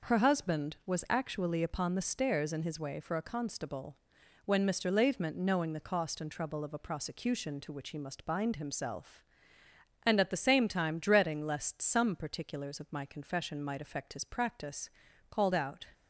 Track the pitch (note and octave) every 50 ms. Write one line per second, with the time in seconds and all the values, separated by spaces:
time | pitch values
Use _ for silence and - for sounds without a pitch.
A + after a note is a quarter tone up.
0 | - - A#3+ G#3+ G#3+ C4+ D4 C#4 - F#3 E3 D3+ C#3+ D3+ - - _ - F3+ F3
1 | - - - B3+ C4 - - - F3+ E3+ E3+ E3 E3 E3 - - F3+ F3 F3+ F#3+
2 | F3+ - - - C4 C4+ G3+ D3 D3+ D3+ E3 D#3 D#3+ E3+ D#3 D#3+ D#3 C#3+ C#3+ D3+
3 | - - E3+ D#3+ - - - A#3 A#3+ G#3+ - - - C#3+ D3+ C3 C#3 D#3 C#3 _
4 | _ _ _ _ - - _ _ _ - G3+ G3 G3 G3 F3+ - - F3+ F#3+ G#3
5 | A#3+ C#4 C4 - F3 D#3+ - - F3+ F#3+ F#3+ F3+ E3 D#3+ D#3 D3+ - - F#3+ F3
6 | - D3+ - - D#3+ D#3 - - E3 D3 D#3 D3+ D3 D3 D#3 D3 - - E3 C#3+
7 | - - - - - A#3+ B3 - - D#3 C#3+ C#3+ - - C#3+ C#3+ - - - D3+
8 | C#3+ C3+ - - - - D#3+ F#3 G#3+ A#3 G#3+ C#3+ D#3 C#3+ C3+ - D3 B2 G#2 F2
9 | - - - - _ _ _ _ _ _ - - - - - - - _ _ _
10 | - A3+ A3 G3+ F#3 - - - - C4 C4+ C4+ A#3+ G3+ - F#3 D#3+ D#3 D#3 E3
11 | - G3 G#3 G#3 F#3 D#3 D#3 D3+ D3+ D3+ D3 D3 - - - - - - - A#3
12 | A#3+ A3+ F3 - D#3 D3 - - D#3 - - C#3+ C#3+ C#3 C#3+ - D#3 _ - C#3+
13 | C#3 - - D3+ C#3+ - - F3 E3+ - D#3+ D3 D3 C#3+ C#3 C3+ D3 - - C#3+
14 | - _ - - - _ - - B3 A3+ - - - C#3+ C#3+ - - - _ -
15 | - - _ _ _ _ - A3 G#3 F#3+ F3+ E3 C#3 C3+ D#3 - - - - _
16 | _